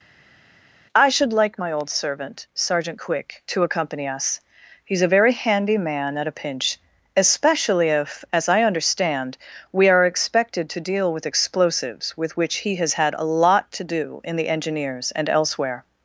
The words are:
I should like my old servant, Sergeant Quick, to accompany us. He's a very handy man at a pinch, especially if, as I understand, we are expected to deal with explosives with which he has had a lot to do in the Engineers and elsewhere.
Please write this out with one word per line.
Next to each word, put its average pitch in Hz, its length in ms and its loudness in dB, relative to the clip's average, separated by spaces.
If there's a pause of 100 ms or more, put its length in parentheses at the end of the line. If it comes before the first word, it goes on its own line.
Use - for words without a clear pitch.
(960)
I 269 140 6
should 254 240 0
like 214 240 2
my 175 120 -4
old 151 200 -4
servant, 143 640 -6
Sergeant 170 440 -2
Quick, - 520 -6
to 185 160 0
accompany 156 420 -4
us. 135 360 -6 (420)
He's 185 180 -2
a 180 60 4
very 202 240 6
handy 214 460 0
man 147 400 -4
at 147 100 -2
a 151 40 -4
pinch, - 460 -6 (380)
especially 196 720 2
if, 147 460 -2
as 170 160 0
I 202 140 4
understand, 156 720 -2 (340)
we 190 160 6
are 180 180 6
expected 180 680 -2
to 170 100 -6
deal 185 340 -2
with 156 140 -6
explosives - 920 -2
with 160 180 -4
which - 300 -2
he 202 120 -2
has 170 180 0
had 151 180 0
a - 120 -4
lot 165 480 4
to - 100 -10
do 160 420 -4
in 165 120 -4
the 160 120 -2
Engineers 151 600 -4
and 156 180 -2
elsewhere. 139 560 -2 (200)